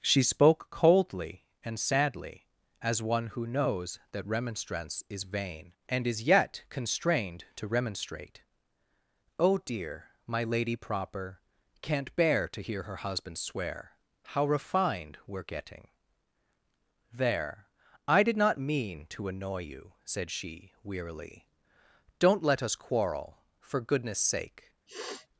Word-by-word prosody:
She 135 - +7
spoke 155 +5 +6
coldly 165 - +4 0.2
and 115 -1 -6
sadly, 140 +3 0 0.3
as 115 -1 +1
one 115 +1 0
who 115 +1 -5
knows 115 -8 -1
that 100 -2 -6
remonstrance 105 -8 -3
is 100 -3 -5
vain, 95 -4 -7
and 125 -1 0
is 110 -2 -1
yet 190 +8 +5
constrained 120 - 0
to 105 - -6
remonstrate. 115 -3 -3 1.0
"Oh, 190 +3 +5
dear! 120 - -7 0.2
My 115 0 -1
Lady 115 0 0
Proper! 95 -3 -6 0.4
can't 140 -3 -2
bear 165 -3 +4
to - - -9
hear 100 -5 -5
her 95 - -8
husband 95 -2 -5
swear. - - -6 0.3
How 145 +1 +1
refined 145 - 0
we're - - -8
getting!" - - -11 1.2
"There, 120 0 -1 0.4
I 195 - +9
did 230 0 +2
not 210 +1 +5
mean 130 - -3
to 100 +2 -7
annoy 95 -1 -5
you," 70 -5 -15
said - - -4
she, 90 +4 -8
wearily. 90 -6 -9 0.7
"Don't 185 0 +6
let 140 -3 +4
us 120 - +1
quarrel, - - -2 0.2
for 135 - -3
goodness' 120 -4 -1
sake." - - 0
115 Hz, 125 wpm, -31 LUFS, 95-140 Hz, 1.2 s, I